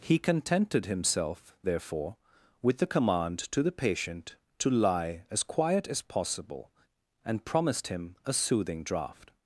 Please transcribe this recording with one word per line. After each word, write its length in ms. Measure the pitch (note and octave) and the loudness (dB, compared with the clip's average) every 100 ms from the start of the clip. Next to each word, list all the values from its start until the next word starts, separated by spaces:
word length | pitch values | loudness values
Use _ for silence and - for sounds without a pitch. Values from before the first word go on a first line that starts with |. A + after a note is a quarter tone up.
He 160 | - D#3+ | 2 2
contented 680 | - E3 - F3+ G#3 B2+ F2+ | 4 0 2 2 2 0 0
himself, 680 | F#2+ E2+ F#2+ D#2 F2 - _ | -2 0 0 -2 -6 -12 _
therefore, 560 | F#2+ E2+ - D#2+ D2+ A2 _ _ _ _ | -2 -2 -2 -6 -6 -10 _ _ _ _
with 160 | B2 B2+ | 0 2
the 80 | F3 | 0
command 500 | E3 A2+ F2 E2+ F2 - | 2 2 2 0 -4 -4
to 100 | - | 0
the 100 | D#3 | 0
patient 640 | - A#2+ F2 - E2+ - - _ _ | 0 -2 0 -4 -8 -14 -20 _ _
to 120 | C3+ | 2
lie 560 | B2 G#2 F2 E2 E2+ - | 4 4 2 -2 -6 -4
as 140 | G#2+ | -4
quiet 440 | - - D#3+ G3 - | -2 0 2 0 0
as 140 | C3+ | -8
possible, 720 | - G2+ F2 - D#2+ C#2 A1 _ _ _ _ _ | -2 -2 -2 -6 -8 -12 -12 _ _ _ _ _
and 220 | - G#2+ | -4 -4
promised 420 | - D#3+ E3 - - | 0 0 2 -2 -4
him 280 | F2+ F2 - | -8 -8 -10
a 80 | - | -4
soothing 500 | C3+ - A2+ F2+ D#2+ | -2 2 2 2 -4
draught. 480 | D#2 F2+ C#2 - - _ | -4 -4 -4 -10 -20 _